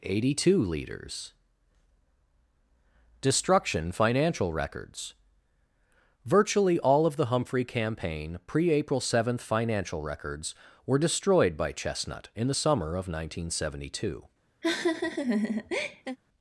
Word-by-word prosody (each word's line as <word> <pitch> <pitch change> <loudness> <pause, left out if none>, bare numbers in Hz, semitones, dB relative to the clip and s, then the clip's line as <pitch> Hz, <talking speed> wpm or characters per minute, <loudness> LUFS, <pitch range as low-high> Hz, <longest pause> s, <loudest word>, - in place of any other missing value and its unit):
Eighty 125 +9 +1
two 180 +1 +6
liters. 80 - -7 1.9
Destruction 135 - +3
Financial 115 - +2
Records 75 -3 -7 1.1
Virtually 200 -2 +4
all 140 +4 +5
of 165 -2 0
the 155 - +1
Humphrey 125 +1 0
campaign 90 -9 -5
pre 160 +3 +2
April 145 -2 +2
seventh 120 0 +1
financial 110 -7 -2
records 75 0 -7 0.3
were 130 +3 +4
destroyed 165 - +4
by - - -2
Chestnut - - -6
in 115 +4 -1
the 140 - 0
summer 135 - +1
of 95 0 -5
nineteen 80 +1 -7
seventy 70 -4 -4
two. - - -6
115 Hz, 100 wpm, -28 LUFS, -, 1.9 s, two